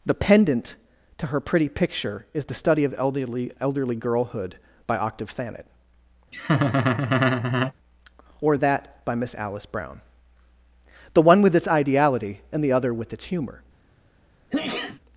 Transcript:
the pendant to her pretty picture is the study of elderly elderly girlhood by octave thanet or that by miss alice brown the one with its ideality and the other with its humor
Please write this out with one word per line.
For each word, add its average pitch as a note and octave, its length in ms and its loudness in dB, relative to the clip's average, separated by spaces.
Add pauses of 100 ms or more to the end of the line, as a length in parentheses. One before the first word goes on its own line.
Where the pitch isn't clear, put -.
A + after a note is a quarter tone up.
the - 100 -2
pendant F#3+ 600 2 (440)
to D#3+ 80 -6
her C#3+ 120 -2
pretty D#3 300 0
picture - 640 -6
is D3 120 -6
the C3 100 -10
study D3+ 280 2
of C3+ 140 -2
elderly B2+ 540 -4 (100)
elderly C3+ 340 -2
girlhood A#2 600 -4 (320)
by A#2 100 -2
octave G#2+ 320 -6
thanet A2 380 -10 (2750)
or D3 160 2
that C#3 500 -2
by B2+ 100 -2
miss A#2+ 200 -4
alice G#2 300 -8
brown C#2+ 340 -10 (1120)
the F3 80 8
one E3+ 200 8
with G3 120 6
its E3+ 140 2
ideality C#3 720 2 (140)
and D3+ 100 -2
the C#3 80 2
other B2+ 220 2
with A#2 180 -8
its - 140 -12
humor - 380 -8 (1500)